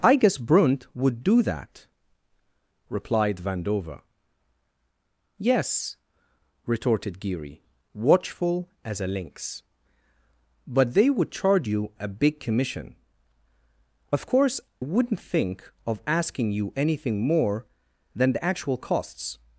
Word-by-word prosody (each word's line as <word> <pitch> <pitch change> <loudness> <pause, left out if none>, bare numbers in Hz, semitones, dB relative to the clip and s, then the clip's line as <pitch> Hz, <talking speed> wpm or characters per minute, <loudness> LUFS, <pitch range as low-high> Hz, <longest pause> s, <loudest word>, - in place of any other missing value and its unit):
"I 260 +4 +9
guess 215 - +5
Brunt 135 - +4
would 125 -2 0
do 235 +5 +6
that," - - -6 1.0
replied 105 -4 0
Vandover. 90 -3 -4 1.4
"Yes," - - +1 0.7
retorted 110 -5 -1
Geary, 80 -7 -7 0.3
watchful 175 - +2
as 110 -4 -5
a 95 - -2
lynx, 95 -2 -6 1.0
"but 130 -1 +2
they 235 +8 +7
would 275 - 0
charge 190 - +2
you 105 0 -2
a 105 - -5
big 145 +10 +1
commission. 125 +1 -2 1.2
Of 145 - 0
course 270 0 +3 0.2
wouldn't 215 - 0
think 95 - -2 0.2
of 115 -2 -3
asking 150 -9 0
you 105 -1 -3
anything 135 -7 0
more 115 -9 +1 0.5
than 130 +1 +3
the 165 - -3
actual 165 -8 -1
costs. - - -4
125 Hz, 110 wpm, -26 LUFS, 105-170 Hz, 1.4 s, I